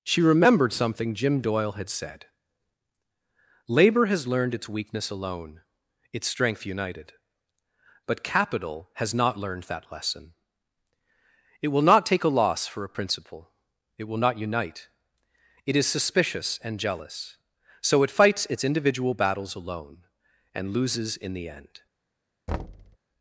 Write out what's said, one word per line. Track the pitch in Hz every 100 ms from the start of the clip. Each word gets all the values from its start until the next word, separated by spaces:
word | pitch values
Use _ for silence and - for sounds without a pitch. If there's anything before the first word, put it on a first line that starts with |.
She | - -
remembered | 165 156 220 220 123
something | - 120 110 117
Jim | 107 135 143
Doyle | 113 107 107
had | 101 95
said: | - 76 73 - _ _ _ _ _ _ _ _ _ _ _ _ _ -
"Labor | 120 202 233 214
has | 190 123
learned | 127 123
its | 117 -
weakness | 107 104 107 -
alone, | 98 95 90 80 80 _ _ _ _ _
its | 117 -
strength | - 120 107
united. | 98 95 95 82 78 _ _ _ _ _ _ _ _ _ -
But | 117
capital | - 185 202 104 87 78 90
has | - 110
not | 117 123 101
learned | 101 90
that | 90 82 _
lesson. | - - - 80 _ _ _ _ _ _ _ _ _ _ _ _ _
It | 151
will | 143
not | 156 214
take | - 185
a | 165
loss | 135 104 82
for | - -
a | 98
principle. | - 98 - - 82 82 _ _ _ _ -
It |
will | 107 110
not | 123 113
unite. | 107 117 90 - - _ _ _ _ _ _ _ -
It |
is | 139
suspicious | 135 151 - 190 165 90 - -
and | 113 107
jealous, | 107 87 78 - - _ _ _ _ _
so | - 143
it | 139
fights | - 208 202 -
its | 127
individual | 135 156 143 127 127
battles | 107 98 98 98
alone, | 101 87 87 71 85 _ _ _ _ _
and | - 95
loses | 110 127 117 110
in | - 95
the | 92 85
end." | 73 - - _ _ _ _ _ _ - - - - - _ _ _